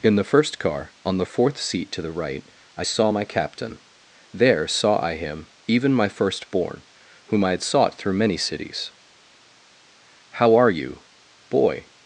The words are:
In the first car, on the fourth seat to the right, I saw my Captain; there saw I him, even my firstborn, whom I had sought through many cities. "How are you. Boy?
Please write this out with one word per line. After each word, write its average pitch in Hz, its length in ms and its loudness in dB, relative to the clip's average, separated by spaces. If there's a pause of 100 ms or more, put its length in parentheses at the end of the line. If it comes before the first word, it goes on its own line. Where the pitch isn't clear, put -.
In 107 120 6
the 101 80 2
first 147 340 2
car, 73 360 -4 (120)
on 95 140 0
the 90 80 -2
fourth 131 300 0
seat - 340 -6
to - 100 -8
the 80 100 -8
right, 76 320 -6 (320)
I 85 80 -6
saw 107 300 0
my 104 160 -2
Captain; 101 540 -6 (520)
there 92 360 2
saw - 360 0
I 82 120 -2
him, 80 320 -8 (200)
even 120 240 2
my 117 160 2
firstborn, - 760 -4 (440)
whom 104 160 0
I 92 80 2
had 90 120 -2
sought 127 320 2
through - 180 -4
many 110 240 2
cities. - 560 -8 (1400)
"How 113 220 4
are 120 140 6
you. 65 300 -4 (500)
Boy? 104 380 0 (180)